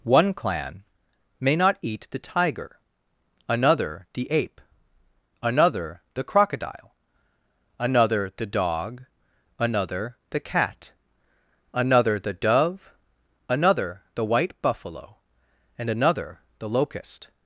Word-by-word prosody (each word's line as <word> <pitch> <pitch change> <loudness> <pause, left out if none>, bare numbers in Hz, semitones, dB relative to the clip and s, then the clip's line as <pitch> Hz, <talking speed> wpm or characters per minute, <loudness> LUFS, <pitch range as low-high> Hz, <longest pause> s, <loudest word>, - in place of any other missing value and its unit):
One 145 +11 +6
clan 85 - -5 0.6
may 135 +3 +3
not 190 +4 +4
eat 110 -2 -6
the 135 - -6
tiger, 175 +4 -2 0.7
another - - +2
the - - -5
ape, - - 0 0.8
another - - +2
the 130 - -3
crocodile, 205 +7 0 0.8
another 115 -5 +3
the 115 - -5
dog, 100 +4 -2 0.6
another 110 0 -2
the - - -1
cat, - - -2 0.8
another 125 -4 +4
the 100 +1 -5
dove, 155 - +2 0.6
another 125 - +2
the 115 - -1
white 115 +2 +1
buffalo, - - -4 0.6
and 120 - -6
another 110 0 0 0.2
the 110 - -8
locust. 130 +6 -3
120 Hz, 105 wpm, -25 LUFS, 105-135 Hz, 0.8 s, One